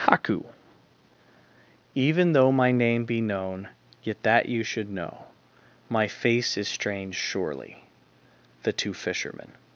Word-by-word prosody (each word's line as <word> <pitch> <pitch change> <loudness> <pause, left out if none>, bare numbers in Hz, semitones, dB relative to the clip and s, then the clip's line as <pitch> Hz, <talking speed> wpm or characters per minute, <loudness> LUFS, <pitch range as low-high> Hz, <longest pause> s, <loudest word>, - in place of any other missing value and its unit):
HAKU. - - +2 1.5
Even 160 +6 +3
though 130 -2 +7
my 130 -1 +5
name 120 -1 +3
be 115 0 -1
known, 95 -3 -4 0.4
yet 110 -2 -4
that 115 +1 +5
you 115 -2 -1
should 110 -2 -4
know 90 -5 -8 0.6
my 110 -2 +2
face 120 +1 +1
is 100 0 -2
strange 95 -2 -3
surely! - - -4 0.8
THE - - +1
TWO - - -3
FISHERMEN. - - -5
115 Hz, 125 wpm, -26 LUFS, 100-125 Hz, 1.5 s, though